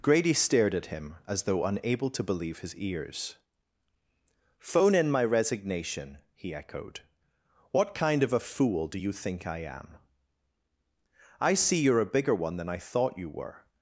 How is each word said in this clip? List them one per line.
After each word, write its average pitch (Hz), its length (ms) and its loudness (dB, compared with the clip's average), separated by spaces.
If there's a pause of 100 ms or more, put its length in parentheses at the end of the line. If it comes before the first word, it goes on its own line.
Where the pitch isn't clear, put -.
Grady 160 320 4
stared 110 400 4
at 87 140 -4
him 76 280 -10 (120)
as 101 160 -4
though 92 200 0
unable 117 460 -2
to 127 140 -6
believe 85 360 -4
his - 160 -12
ears. - 640 -8 (1200)
"'Phone 196 380 4
in 156 160 4
my 131 120 4
resignation!" 98 960 -2 (160)
he 87 180 -8
echoed. - 480 -12 (720)
"What 202 220 2
kind 151 300 2
of 123 100 2
a 120 60 2
fool 92 480 0
do 98 100 -8
you 95 160 -4
think 92 360 -6
I 82 120 -6
am?" 71 380 -12 (1400)
"I 165 140 2
see 185 280 2
you're 127 180 6
a 107 60 4
bigger 131 300 2
one 85 220 -4
than 85 120 -6
I 87 80 -4
thought 127 400 -2
you 87 120 -8
were! - 380 -12 (140)